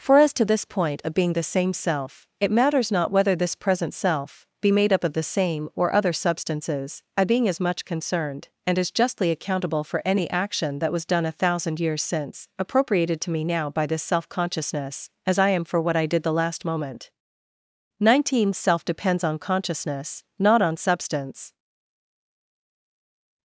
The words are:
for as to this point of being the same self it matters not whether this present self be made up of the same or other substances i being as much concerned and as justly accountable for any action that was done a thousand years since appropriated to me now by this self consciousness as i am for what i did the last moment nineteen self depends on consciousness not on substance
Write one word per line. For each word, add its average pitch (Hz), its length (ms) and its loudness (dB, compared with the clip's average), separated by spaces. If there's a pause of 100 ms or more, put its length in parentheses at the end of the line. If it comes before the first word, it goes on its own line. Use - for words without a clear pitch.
for 277 160 6
as 294 160 6
to 220 120 2
this 214 200 0
point 151 400 -2
of 160 80 -2
being 175 200 2
the 170 100 0
same 185 300 0
self 147 540 -4 (120)
it 214 180 2
matters 269 340 2
not 180 200 0
whether 196 240 4
this 175 180 -2
present 175 400 -2
self 151 540 -4 (120)
be 202 120 2
made 202 200 4
up 185 120 4
of 156 100 -2
the 165 80 0
same 160 540 -2
or 175 180 0
other 190 180 2
substances 151 920 -4 (120)
i 196 80 2
being 233 240 2
as 175 120 -2
much 180 260 -2
concerned 156 640 -4 (160)
and 180 140 2
as 180 100 -2
justly - 400 0
accountable 165 540 -2
for - 200 -4
any 190 280 0
action 170 480 -4
that 151 120 -2
was 165 140 -4
done 170 180 0
a 160 140 -4
thousand 175 420 -2
years 160 220 -2
since - 460 -6 (100)
appropriated 180 640 2
to 170 100 -4
me 156 120 -2
now 165 260 -2
by 156 160 0
this 156 160 -2
self 170 260 -2
consciousness 156 840 -4 (160)
as 185 100 2
i 196 120 4
am 175 160 0
for 170 140 0
what 165 160 0
i 160 120 2
did 160 160 0
the 160 100 0
last 165 320 -2
moment 151 460 -6 (880)
nineteen 226 540 4
self 170 300 0
depends 180 400 0
on 156 140 0
consciousness 156 840 -4 (160)
not 214 240 6
on 165 140 0
substance - 760 -4 (2000)